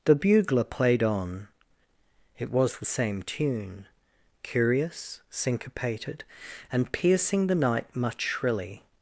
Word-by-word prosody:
The 155 - +8
bugler 190 - +4
played 120 -1 +2
on. 95 -2 -2 0.9
It - - -6
was 130 0 +2
the - - -8
same 105 -7 -2
tune, 100 -9 -4 0.6
curious, 130 +8 -1
syncopated 125 -2 -4 0.5
and 125 0 -1
piercing 190 +2 +3
the 185 - +2
night 125 -7 +1
much 120 -2 -3
shrilly. 110 -8 -2
125 Hz, 115 wpm, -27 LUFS, 110-145 Hz, 0.9 s, The